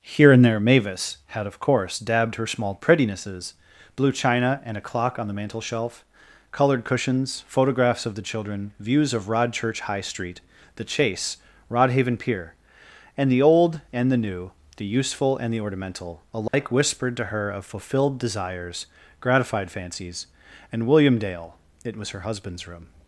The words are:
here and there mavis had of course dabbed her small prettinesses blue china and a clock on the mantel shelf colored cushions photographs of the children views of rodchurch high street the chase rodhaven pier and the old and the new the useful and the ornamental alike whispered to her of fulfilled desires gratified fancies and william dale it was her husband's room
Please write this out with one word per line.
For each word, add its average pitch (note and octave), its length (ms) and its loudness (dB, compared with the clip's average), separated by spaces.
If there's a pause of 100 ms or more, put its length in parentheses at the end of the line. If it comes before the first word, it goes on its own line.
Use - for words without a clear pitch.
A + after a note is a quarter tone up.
here D3 300 8
and B2 120 10
there A2+ 160 6
mavis G#2+ 680 2
had G#2 200 -6
of - 120 -12
course G#2+ 400 0
dabbed A2+ 380 0
her A2+ 100 -4
small G2+ 340 -6
prettinesses G#2 720 0 (440)
blue C3+ 160 2
china B2+ 520 2
and A2 120 -8
a G2 40 -8
clock A#2+ 380 -4
on A2 80 -6
the G2+ 60 -6
mantel G#2 280 -8
shelf A#2 440 -8 (460)
colored C3+ 340 2
cushions C3 640 -2
photographs B2+ 580 2
of G#2+ 100 -6
the A2 60 -8
children G2+ 580 -8
views B2 340 2
of G#2 160 -4
rodchurch A2+ 520 -2
high G2+ 200 -6
street F2+ 400 -10 (360)
the G#2+ 80 -10
chase - 520 -2 (320)
rodhaven B2 480 2
pier F#2 380 -6 (640)
and C#3 140 2
the B2+ 120 4
old E3 380 6 (120)
and B2 180 0
the B2+ 60 2
new F#2+ 360 -4 (240)
the G#2 100 -8
useful C3+ 500 0
and A#2 160 -4
the A2+ 80 -4
ornamental F#2 600 -10 (100)
alike A2+ 380 -4
whispered B2+ 460 0
to A#2 80 -4
her G#2 260 -4
of G2 140 -10
fulfilled C3+ 540 -2
desires F#2 680 -8 (320)
gratified A#2+ 500 0
fancies F2 580 -12 (440)
and A2+ 160 -4
william C#3 320 6
dale F2 360 -8 (280)
it A2+ 140 -8
was G#2 140 -10
her G2 100 -12
husband's G2 460 -10
room E2+ 220 -18 (180)